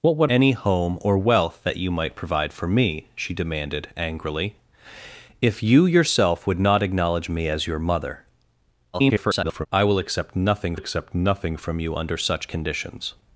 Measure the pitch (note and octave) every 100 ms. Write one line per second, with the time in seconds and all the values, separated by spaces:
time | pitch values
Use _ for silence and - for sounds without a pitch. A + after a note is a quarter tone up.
0 | D#3+ D#3 D3 B2 C3+ A#2+ G2+ F2+ F2 F2+
1 | G#2+ G2 G#2 A2+ E2 - F2+ - F#2 E2+
2 | D#2+ - E2 D#2 D2+ - F2 A2 A2+ D#2
3 | - - - F2 E2 D#2 D2 D2 - -
4 | E2 D#2+ D#2 D2+ G2 _ _ _ - -
5 | - - - _ A#2+ G2 A2 C3 F3+ F3
6 | D#3 - F#2 E2+ - F2+ G2 G2+ G2+ F#2
7 | E2+ E2+ E2 E2+ D#2+ D#2 - D#2 E2 E2+
8 | C#2 C#2 _ _ _ _ _ _ _ -
9 | C3+ G#2+ G#2+ F#2+ E2 - - G2 G#2 G2
10 | F2 - D#2+ F#2 F#2+ G2+ F2 E2 - E2+
11 | - F2 F#2 G2 E2+ D#2+ - E2 E2 D2+
12 | E2 E2 - E2 - F2 D#2 D2+ - -
13 | - - _